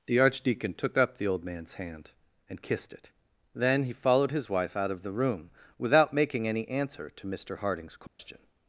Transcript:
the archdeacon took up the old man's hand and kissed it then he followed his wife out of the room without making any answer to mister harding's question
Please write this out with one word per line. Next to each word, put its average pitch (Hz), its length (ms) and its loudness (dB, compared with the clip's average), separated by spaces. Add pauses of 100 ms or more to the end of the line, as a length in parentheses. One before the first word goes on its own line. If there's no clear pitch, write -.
the 120 120 4
archdeacon 127 540 2
took - 240 -2
up 127 200 2
the 104 100 -2
old 92 160 0
man's 85 300 -10
hand 80 380 -10 (380)
and 95 120 -10
kissed - 320 -4
it - 180 -20 (420)
then 131 300 2
he 123 100 -4
followed 131 380 4
his 139 180 -4
wife 90 260 0
out 98 160 0
of 90 120 -6
the 98 80 -6
room 104 400 -2 (260)
without 143 380 4
making 143 340 0
any 110 200 -2
answer 131 420 -6
to - 180 -12
mister 95 300 -8
harding's 85 400 -4
question - 420 -18 (280)